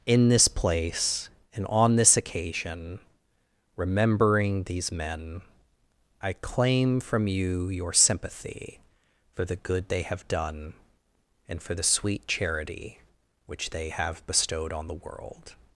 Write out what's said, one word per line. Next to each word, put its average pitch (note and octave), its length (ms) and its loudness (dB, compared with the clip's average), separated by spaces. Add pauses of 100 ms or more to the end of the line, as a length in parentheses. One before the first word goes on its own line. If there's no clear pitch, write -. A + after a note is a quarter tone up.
In A#2+ 240 6
this A#2+ 180 6
place, - 800 -2 (240)
and G2 140 -4
on A2+ 280 4
this A2+ 220 8
occasion, E2+ 840 -6 (760)
remembering G#2 840 4
these F2+ 280 -4
men, D#2+ 520 -6 (800)
I G2 100 -2
claim B2+ 680 2
from A2 280 0
you F#2 400 0
your F2+ 240 -4
sympathy - 880 -2 (540)
for G2 100 -2
the F2+ 120 -2
good F#2 320 -2
they F#2 140 -2
have - 240 -6
done, D#2+ 480 -4 (760)
and E2+ 140 -8
for - 120 -6
the F2 80 -4
sweet - 460 0
charity - 680 -4 (480)
which - 240 -10
they D#2+ 200 -6
have E2 380 -6
bestowed D#2+ 460 -2
on D#2+ 160 -8
the F2 80 -8
world. - 600 -14 (180)